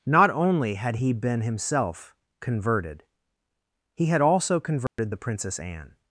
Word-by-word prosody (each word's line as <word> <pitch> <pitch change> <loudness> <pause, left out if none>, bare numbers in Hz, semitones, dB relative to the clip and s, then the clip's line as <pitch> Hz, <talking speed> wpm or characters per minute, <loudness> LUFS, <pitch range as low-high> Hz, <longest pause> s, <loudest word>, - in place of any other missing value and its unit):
Not 175 +9 +7
only 155 - +1
had 115 +3 -3
he 130 +3 0
been 120 0 -1
himself 110 -3 -3 0.2
converted; 105 - -2 0.9
he 170 - +1
had 165 -2 +2
also 175 +3 +4
converted 130 -8 -4
the 110 - -7
Princess 100 -3 -5
Anne. 80 -6 -12
120 Hz, 140 wpm, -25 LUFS, 105-155 Hz, 0.9 s, Not